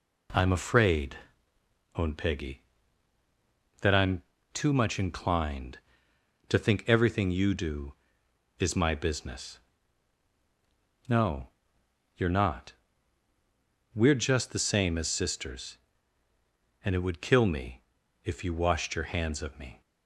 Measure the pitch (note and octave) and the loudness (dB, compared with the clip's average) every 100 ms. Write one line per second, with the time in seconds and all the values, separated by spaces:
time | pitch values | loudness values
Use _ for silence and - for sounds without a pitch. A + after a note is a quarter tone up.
0 | _ _ _ G2 F#2 F2+ - B2 G#2 D#2+ | _ _ _ 0 2 0 2 4 4 2
1 | C#2+ - - _ _ _ _ _ _ - | -2 -12 -20 _ _ _ _ _ _ -4
2 | D#2+ D2+ E2+ C#2+ C#2 C2+ _ _ _ _ | -4 -2 -4 -4 -8 -14 _ _ _ _
3 | _ _ _ _ _ _ _ _ G#2 G2 | _ _ _ _ _ _ _ _ 2 4
4 | F#2+ F#2 _ _ _ - D3+ C#3 G#2+ - | 2 -2 _ _ _ -4 0 2 0 -2
5 | F#2 - - E2+ D2+ C#2 B1+ - _ _ | -4 -4 -2 0 -2 -6 -12 -16 _ _
6 | _ _ _ _ _ G2 - G2+ - A#2 | _ _ _ _ _ 0 2 0 4 4
7 | A#2 - F#2+ F2+ G2 F#2+ E2+ D2 C#2 - | 4 0 -2 0 0 0 -4 -6 -10 -16
8 | _ _ _ _ _ _ F2 F#2+ D#2+ D2+ | _ _ _ _ _ _ -2 0 0 0
9 | E2 D2+ - C2 - - _ _ _ _ | -4 -4 -10 -14 -16 -20 _ _ _ _
10 | _ _ _ _ _ _ _ _ _ _ | _ _ _ _ _ _ _ _ _ _
11 | - A#2 G#2+ C#2+ - _ _ _ _ _ | 0 2 2 -2 -10 _ _ _ _ _
12 | _ _ F2+ F#2+ G2+ - - _ _ _ | _ _ 0 2 2 -2 -16 _ _ _
13 | _ _ _ _ _ _ _ _ _ G#2+ | _ _ _ _ _ _ _ _ _ 2
14 | B2 C3+ A#2+ C3 - G2 - G#2+ F#2 E2 | 4 4 2 0 -2 -4 0 2 2 0
15 | D#2 - F2 - D2+ B1+ - - _ _ | -4 -2 -4 -4 -10 -12 -16 -20 _ _
16 | _ _ _ _ _ _ _ _ G#2 F#2 | _ _ _ _ _ _ _ _ -2 -2
17 | F#2 F2 - C3 G#2+ D2 B1 - _ _ | -2 -6 4 4 4 0 -8 -16 _ _
18 | _ _ - F2+ F2+ D#2+ F2 E2+ - E2+ | _ _ -10 -6 -6 0 2 2 -2 -6
19 | D#2 F2+ E2 D2 D2 - C2 - _ _ | -4 -4 -4 -6 -8 -12 -18 -20 _ _